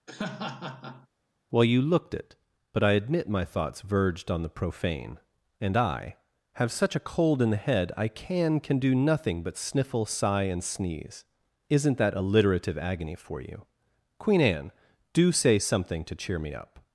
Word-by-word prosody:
"Well, 115 0 +6
you 120 +2 +5
looked 160 +4 +1
it. - - -12 0.3
But 110 -1 +2
I 100 - +6
admit 135 +12 0
my 100 -4 -1
thoughts - - -5
verged 95 -2 -1
on 85 -2 -2
the 80 - -6
profane. - - -5 0.4
And 95 -1 -2
I - - 0 0.4
have 120 -1 -1
such 195 +8 0
a 155 - -1
cold 155 -4 +1
in 115 -2 +4
the 105 - +1
head, 95 -3 0
I 110 +1 0
can 160 - -1
can 140 -1 0
do 130 0 +3
nothing 130 - +1
but - - -8
sniffle, 130 -5 -1
sigh 100 -2 0
and 90 -2 -3
sneeze. 85 -3 -6 0.4
Isn't 145 -3 +3
that 105 -3 +2
alliterative 95 -1 +2
agony 85 -2 -5
for - - -11
you? - - -14 0.5
Queen 200 -5 +4
Anne, 90 - +2 0.4
do 175 +2 +6
say 155 -11 +5
something 90 -5 -1
to - - -10
cheer 85 - -5
me 75 -2 -7
up." - - -15
110 Hz, 165 wpm, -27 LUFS, 95-140 Hz, 0.5 s, Well